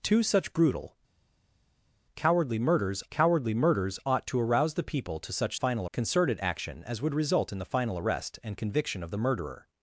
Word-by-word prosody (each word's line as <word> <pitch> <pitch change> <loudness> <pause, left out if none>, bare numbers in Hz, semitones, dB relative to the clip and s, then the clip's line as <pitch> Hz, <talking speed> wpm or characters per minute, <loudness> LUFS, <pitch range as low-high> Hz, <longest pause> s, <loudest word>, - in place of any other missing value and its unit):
Two 220 +2 +4
such 200 -3 +2
brutal, 160 -4 +1 1.2
cowardly 160 -8 +2
murders 100 -4 +1
cowardly 155 -8 +3
murders 100 - +2
ought 130 -1 +1
to 125 - 0
arouse 130 +7 +2
the 175 - -1
people 90 - -5
to - - -8
such - - -1
final, 120 -7 -1
concerted 125 - +1
action - - -4
as 120 -1 -6
would 150 0 -1
result 150 -8 +1
in 95 - -5
the 95 - -5
final 120 -3 -1
arrest 85 - -3
and 105 -3 -7
conviction 105 - -2
of 85 - -9
the 100 - -5
murderer." 105 - -3
120 Hz, 175 wpm, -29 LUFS, 100-155 Hz, 1.2 s, Two